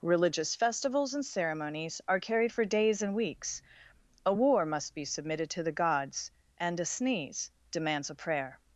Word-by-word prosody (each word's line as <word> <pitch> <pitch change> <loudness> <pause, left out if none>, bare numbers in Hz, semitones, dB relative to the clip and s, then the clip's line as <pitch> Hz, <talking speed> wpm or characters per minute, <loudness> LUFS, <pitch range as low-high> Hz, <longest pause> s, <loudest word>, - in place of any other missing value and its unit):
Religious 170 -2 +3
festivals 270 +4 +1
and 290 0 -1
ceremonies 160 - -3
are 190 +1 +4
carried 225 +3 +2
for 230 +1 +1
days 215 0 +3
and 200 -1 -1
weeks. 225 +1 -2 0.6
A 190 - +5
war 240 - +5
must 150 -2 -3
be 150 -2 -7
submitted 155 +2 -3
to 170 0 -3
the 165 -1 -1
gods, 145 -4 0 0.3
and 175 0 -1
a 175 - 0
sneeze 250 - -1 0.2
demands 155 -3 -1
a - - -10
prayer. 140 -4 -3
175 Hz, 165 wpm, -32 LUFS, 155-225 Hz, 0.6 s, A